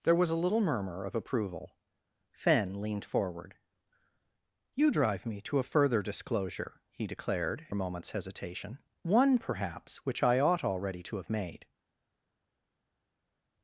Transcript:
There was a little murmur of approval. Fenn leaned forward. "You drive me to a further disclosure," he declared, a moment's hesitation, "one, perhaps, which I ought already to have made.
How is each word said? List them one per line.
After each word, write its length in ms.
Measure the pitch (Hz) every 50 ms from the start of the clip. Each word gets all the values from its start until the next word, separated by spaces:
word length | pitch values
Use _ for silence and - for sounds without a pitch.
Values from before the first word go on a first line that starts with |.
| -
There 120 | 165 170
was 140 | 170 180 160
a 60 | 165
little 260 | 165 175 185 208 226
murmur 440 | 214 170 131 107 95 95 87 90 104
of 100 | 95 -
approval. 640 | 113 - - - 117 107 92 90 80 80 - _ _ _ _ _ _ _ _ _ _ _ _ _
Fenn 480 | - - 180 156 120 101 92 98 101
leaned 240 | 104 107 107 101 -
forward. 500 | - - 120 101 92 85 85 85 92 - _ _ _ _ _ _ _ _ _ _ _ _ _ _ _ _ _ _ _ _ _ _ _ _
"You 180 | 254 302 311
drive 340 | 220 160 131 110 101 92 -
me 160 | 113 107 101
to 180 | - - - 135
a 40 | 127
further 380 | - - 156 143 135 123 107
disclosure," 800 | 95 107 98 - - - 120 104 98 92 - - - - - _ _ _
he 180 | _ - 113
declared, 600 | 95 92 - - - 101 90 85 80 101 147 165 -
a 60 | 101
moment's 360 | 101 95 92 90 87 - -
hesitation, 680 | - 104 87 95 95 - 104 90 90 - - 98 120 - _ _ _ _
"one, 360 | _ 165 190 233 269 277 262 233
perhaps, 600 | - - 117 95 101 87 82 - _ - - - _
which 160 | 135 120 -
I 160 | - 123 123 127
ought 260 | 139 165 180 165 -
already 380 | 110 95 92 98 98 90 87 85
to 120 | - -
have 140 | 98 90 -
made. 360 | 107 107 95 85 - - - _ _ _ _ _ _ _ _ _ _ _ _ _ _ _ _ _ _ _ _ _ _ _ _ _ _ _ _ _ _ _ _ _ _ _ _ _ _ _